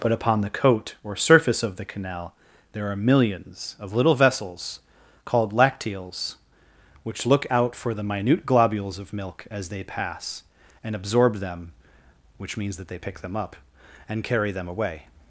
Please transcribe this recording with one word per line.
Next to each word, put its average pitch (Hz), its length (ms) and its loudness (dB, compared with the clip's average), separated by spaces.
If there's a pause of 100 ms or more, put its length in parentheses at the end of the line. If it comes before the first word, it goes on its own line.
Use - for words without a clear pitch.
But 113 100 2
upon 110 300 2
the 101 80 -2
coat 117 540 2
or 104 120 -8
surface 151 460 4
of 98 160 -6
the 101 80 -10
canal 90 480 -8 (400)
there 104 160 -4
are 101 60 -4
millions 104 840 0
of 101 140 -10
little 135 220 4
vessels 113 640 0 (460)
called 113 280 0
lacteals, 104 800 0 (680)
which 113 240 -6
look 139 240 6
out 120 240 2
for 117 180 -4
the 107 100 -4
minute 104 420 0
globules 107 520 2
of 98 160 -12
milk 98 380 -8
as 98 180 -8
they 95 140 -8
pass, - 580 -8 (420)
and 110 120 -6
absorb 107 440 2
them, 87 300 -8 (720)
which - 180 -10
means 101 200 -4
that 95 100 -12
they 92 100 -10
pick 92 240 -10
them 95 160 -8
up, 98 180 -8 (540)
and 110 140 -4
carry 107 280 0
them 92 160 -6
away. 87 360 -4 (280)